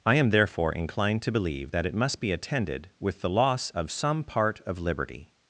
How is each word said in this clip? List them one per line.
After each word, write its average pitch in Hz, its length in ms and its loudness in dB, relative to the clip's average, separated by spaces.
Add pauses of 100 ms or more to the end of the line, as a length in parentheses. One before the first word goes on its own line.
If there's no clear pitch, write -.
I 113 100 6
am 139 160 6
therefore 95 420 4
inclined 104 500 0
to 117 80 -2
believe 78 420 -2
that 87 140 0
it 87 80 -4
must 123 260 -2
be 101 120 -2
attended 82 680 -4
with 98 220 -2
the 92 80 -2
loss 123 420 0
of 82 200 -4
some 151 340 -2
part 107 420 0
of 90 120 -6
liberty." 71 520 -4 (200)